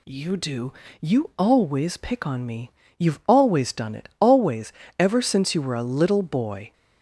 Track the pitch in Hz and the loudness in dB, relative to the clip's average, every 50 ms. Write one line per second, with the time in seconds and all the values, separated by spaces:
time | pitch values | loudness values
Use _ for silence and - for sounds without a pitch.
0 | _ - 135 135 147 175 196 180 - 160 139 120 120 139 - - - - - _ | _ -14 -14 -10 -6 -6 -4 -4 -4 -6 -6 -6 -8 -8 -10 -16 -20 -20 -16 _
1 | - 156 202 269 330 - _ - 185 214 262 269 202 139 143 135 151 175 - - | -2 2 2 2 2 -2 _ 0 2 4 4 4 4 2 0 -2 -2 -2 -6 -8
2 | - - 247 - - 151 131 123 123 120 113 113 120 - _ _ _ _ _ _ | -8 -8 -8 -6 -4 -6 -4 -4 -6 -6 -8 -10 -12 -14 _ _ _ _ _ _
3 | 170 165 147 - _ - 233 269 277 247 180 143 123 - - - 117 110 107 113 | 0 0 0 0 _ 4 6 6 6 4 2 0 0 -2 -6 -8 -8 -8 -8 -12
4 | - - _ _ 202 233 269 269 226 156 117 110 110 - _ - - - _ - | -14 -18 _ _ 4 4 6 4 4 0 -2 -4 -8 -12 _ -20 -20 -14 _ 0
5 | 170 196 220 247 240 - - 196 190 - - 170 139 131 123 117 120 123 127 143 | 0 2 2 0 -2 0 0 0 0 0 -2 -4 -2 -2 -4 -4 -4 -4 0 0
6 | 165 180 202 202 190 165 - 131 117 107 101 98 104 - _ _ _ _ _ _ | 2 2 2 -2 -2 -2 -4 -4 -4 -4 -8 -10 -12 -16 _ _ _ _ _ _